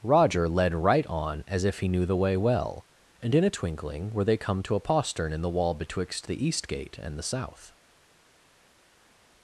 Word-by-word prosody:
Roger 125 - +5
led 90 +1 +2
right 95 - +4
on 80 -2 -4
as 90 -1 -1
if 100 -1 0
he 95 - -1
knew 90 0 +1
the 95 - +1
way 95 +1 +2
well, 120 +6 0 0.3
and 120 +4 +1
in 160 - +7
a 200 - +4
twinkling 80 - -6
were 105 -3 0
they 110 -1 +4
come 95 -3 -2
to 100 +3 -1
a - - +1
postern 125 - 0
in 80 +1 -5
the 90 - -1
wall 85 -1 0
betwixt 80 +4 -5
the 125 - -5
East 160 +2 0
Gate - - -8
and 75 -2 -10
the - - -8
South. 125 +7 -6
95 Hz, 195 wpm, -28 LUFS, 85-115 Hz, 0.3 s, in